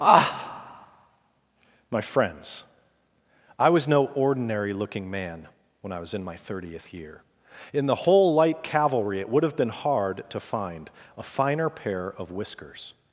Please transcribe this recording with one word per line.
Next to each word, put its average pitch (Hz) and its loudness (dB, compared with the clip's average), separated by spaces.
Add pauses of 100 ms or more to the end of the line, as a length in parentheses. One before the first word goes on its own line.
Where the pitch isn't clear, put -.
Ah! - 4 (1040)
my 110 0
friends, 92 -2 (960)
I 135 6
was 165 4
no 143 4
ordinary 120 0
looking 98 -6
man 85 -8 (340)
when 98 -10
I 87 -8
was 85 -8
in 98 -6
my 90 -10
thirtieth 85 -12
year. 78 -16 (520)
In 139 0
the 131 0
whole 185 6
light 156 4
cavalry 123 0
it 98 -6
would 139 4
have 156 -2
been 117 -2
hard 101 -2
to - -8
find 87 -8 (280)
a 107 -14
finer 147 0
pair 95 -4
of 87 -12
whiskers. 90 -12 (180)